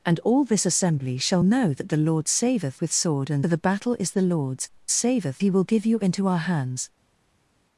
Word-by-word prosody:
And 170 -2 +2
all 260 +6 +3
this 215 -7 +1
assembly 150 -8 0
shall 175 +6 +2
know 205 - +3
that 125 - -10
the 155 - -1
Lord 155 0 0
saveth 235 - 0
with 165 -2 -4
sword 150 -6 +1
and 145 +1 0
the 170 -2 +1
battle 195 +8 -1
is 185 -5 -1
the 195 - -1
Lord's, 150 -8 -2 0.2
saveth 235 - 0
he 200 - +2
will 190 -1 +2
give 225 +4 0
you 230 0 +2
into 195 0 0
our 175 -3 -1
hands. 130 -8 -3
180 Hz, 200 wpm, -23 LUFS, 150-200 Hz, 0.2 s, all